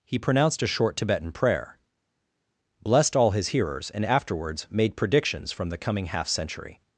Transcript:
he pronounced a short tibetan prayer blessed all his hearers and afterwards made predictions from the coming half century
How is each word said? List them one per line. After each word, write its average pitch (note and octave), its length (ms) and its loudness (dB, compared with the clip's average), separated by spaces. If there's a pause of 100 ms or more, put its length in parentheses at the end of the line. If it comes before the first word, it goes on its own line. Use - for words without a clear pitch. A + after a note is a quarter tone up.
he B2+ 140 -2
pronounced C#3+ 440 2
a A#2 40 0
short - 300 0
tibetan F2 340 0
prayer F2+ 460 0 (1040)
blessed C3 340 4
all A#2+ 140 6
his G2 180 -2
hearers D#2+ 420 -2
and G#2 140 -4
afterwards E2+ 680 -2
made A2 260 0
predictions - 560 0
from F2 180 -6
the E2+ 80 -6
coming G2+ 280 -2
half E2+ 220 -4
century - 520 -8 (180)